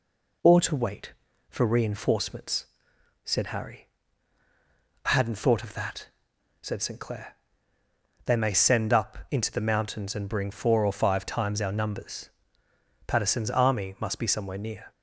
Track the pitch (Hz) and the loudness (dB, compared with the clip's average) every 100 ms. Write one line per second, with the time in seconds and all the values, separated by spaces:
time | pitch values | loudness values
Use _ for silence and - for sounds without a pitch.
0 | _ _ _ _ 165 175 - 143 113 98 | _ _ _ _ 6 6 4 -2 -2 -6
1 | - - _ _ _ - 117 120 110 104 | -14 -20 _ _ _ -2 2 2 0 -2
2 | - 107 - - - - - _ _ _ | 0 0 -2 -8 -6 -8 -8 _ _ _
3 | _ _ - - 104 101 92 - _ _ | _ _ -6 -4 -4 -6 -8 -14 _ _
4 | _ _ _ _ _ _ _ _ _ _ | _ _ _ _ _ _ _ _ _ _
5 | - 143 117 107 139 113 104 - 101 - | 0 0 0 0 2 2 0 -8 -8 -10
6 | - _ _ _ _ _ - 107 - 110 | -18 _ _ _ _ _ -8 -6 -6 -8
7 | - 117 - _ _ _ _ _ _ _ | -10 -10 -12 _ _ _ _ _ _ _
8 | _ _ - 117 110 98 - 120 107 113 | _ _ 0 2 2 2 4 4 6 2
9 | 104 - - 135 - - 107 107 107 - | 2 -12 -4 -2 -2 -2 0 0 -2 -6
10 | 98 107 101 107 98 - 117 113 104 - | -6 -6 -4 -2 -4 -2 2 4 2 2
11 | 104 95 - - 101 104 98 104 107 101 | 2 2 -2 -2 -2 -2 -2 -2 -2 -4
12 | - - - _ _ _ _ _ _ _ | -10 -14 -14 _ _ _ _ _ _ _
13 | - 123 104 123 110 131 127 123 95 95 | -2 0 0 -2 0 2 4 2 -4 -6
14 | 104 - 110 - 95 98 110 101 - _ | -8 -4 -2 -2 -4 -6 -6 -10 -14 _